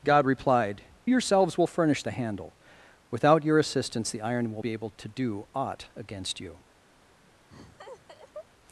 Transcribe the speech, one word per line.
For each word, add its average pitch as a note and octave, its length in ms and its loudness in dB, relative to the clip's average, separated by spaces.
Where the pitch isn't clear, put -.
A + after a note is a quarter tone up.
God C#3+ 220 6
replied: B2 580 0
"Yourselves G3+ 540 4
will E3+ 80 4
furnish D#3 400 0
a A2+ 60 -4
handle. G2 420 -6
Without D3 340 4
your D#3 140 4
assistance B2 540 -2
the A2+ 80 -10
iron A#2 320 -4
will G#2+ 100 -8
be A2 140 -6
able A2 240 -8
to - 100 -16
do G#2+ 460 -6
aught B2 420 -6
against G2 420 -12
you." E2 200 -16